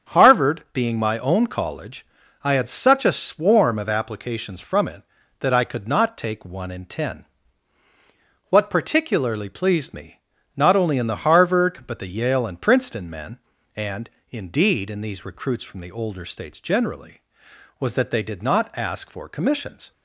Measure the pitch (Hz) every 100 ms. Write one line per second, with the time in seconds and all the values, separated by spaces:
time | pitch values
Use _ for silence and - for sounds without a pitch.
0 | _ 170 226 226 139 165 _ 139 120 113
1 | 110 110 113 190 233 - 85 73 92 -
2 | _ _ _ _ 143 135 120 - 254 269
3 | 190 - - - 165 226 139 110 101 107
4 | - 107 123 113 - 92 - 196 156 85
5 | _ _ _ _ 135 123 123 123 101 151
6 | 226 - 113 110 92 92 92 92 90 -
7 | 143 - - _ _ _ _ _ _ _
8 | _ _ _ _ _ 190 208 175 - 320
9 | 311 185 127 107 101 - 185 175 135 76
10 | 73 _ _ _ _ - 151 196 175 135
11 | 113 101 156 170 180 180 180 - - -
12 | 92 98 120 131 110 87 - 254 - 107
13 | 85 80 78 123 _ _ _ - 104 101
14 | 120 _ _ 120 92 127 208 135 98 104
15 | 107 95 98 - - 123 - 95 87 101
16 | 110 92 85 - 80 - - 208 208 73
17 | 82 - _ _ - - - _ 127 113
18 | 123 113 107 95 113 190 - - 101 90
19 | - 78 73 - 202 294 - 78 - _